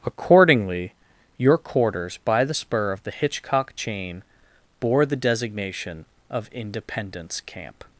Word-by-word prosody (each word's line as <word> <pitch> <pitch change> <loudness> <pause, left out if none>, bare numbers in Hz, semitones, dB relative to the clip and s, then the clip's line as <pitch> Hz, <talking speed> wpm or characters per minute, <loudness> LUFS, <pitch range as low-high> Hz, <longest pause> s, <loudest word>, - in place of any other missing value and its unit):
Accordingly, 115 - +5 0.4
your 140 +6 +5
quarters 105 - -2
by 110 +2 +3
the 155 +4 -3
spur 105 -8 -2
of 95 +3 -11
the - - -8
Hitchcock 135 -2 -2
chain 95 -4 -7 0.6
bore 135 +5 +3
the 145 0 -3
designation 105 -9 -3 0.2
of 115 -3 -6
"Independence" 105 -6 -8
Camp. - - -15
110 Hz, 120 wpm, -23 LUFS, 95-130 Hz, 0.6 s, Accordingly